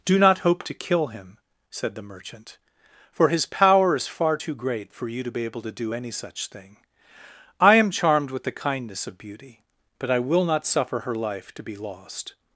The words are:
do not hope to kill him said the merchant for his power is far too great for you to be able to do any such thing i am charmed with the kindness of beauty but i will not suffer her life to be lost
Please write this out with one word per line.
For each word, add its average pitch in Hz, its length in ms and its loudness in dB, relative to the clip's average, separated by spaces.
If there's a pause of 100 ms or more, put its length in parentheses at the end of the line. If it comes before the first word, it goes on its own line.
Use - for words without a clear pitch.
do 185 160 4
not 190 200 6
hope 175 240 2
to - 100 -10
kill 165 340 -2
him 101 300 -14 (320)
said 107 260 -8
the 107 60 -12
merchant 101 560 -18 (560)
for 160 160 4
his 156 160 0
power 190 500 4
is 127 120 -4
far 160 300 0
too 151 200 -6
great 117 380 -6
for 117 160 -8
you 123 140 -6
to 120 80 -4
be 117 140 -4
able 113 180 -8
to 110 100 -8
do 113 220 -4
any 120 180 -8
such - 360 -10
thing 98 300 -20 (840)
i 208 180 8
am 214 140 4
charmed 151 400 2
with 131 120 -6
the 131 80 -4
kindness 127 560 -6
of 92 120 -12
beauty 107 440 -16 (360)
but 127 120 -4
i 123 80 4
will 156 260 2
not 160 220 0
suffer 127 340 -2
her 120 140 -4
life 107 400 -4
to 120 80 -12
be 107 120 -10
lost 101 600 -12 (200)